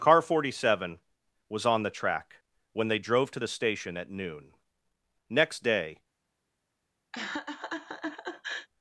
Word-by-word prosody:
Car 165 +2 +10
Forty 155 -4 +2
seven 90 -8 +2 0.5
was 110 0 -4
on 115 -2 +5
the 100 - -1
track - - -2 0.4
when 110 - 0
they 110 -1 +3
drove 120 +6 +3
to - - -7
the 115 - -2
station 100 -5 -1
at 90 - -7
noon 90 -6 -9 0.8
next - - +4
day. 75 0 +1
110 Hz, 115 wpm, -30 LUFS, 95-125 Hz, 0.8 s, Car